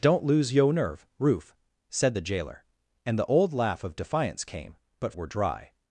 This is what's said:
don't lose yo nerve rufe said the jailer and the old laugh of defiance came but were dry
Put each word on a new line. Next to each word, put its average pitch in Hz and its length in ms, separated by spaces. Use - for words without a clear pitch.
don't 160 220
lose 143 280
yo 139 200
nerve 117 340
rufe 127 340
said 131 260
the 101 80
jailer 85 420
and 113 140
the 107 60
old 165 280
laugh 113 300
of 87 140
defiance 135 480
came - 320
but 113 140
were 87 100
dry 76 460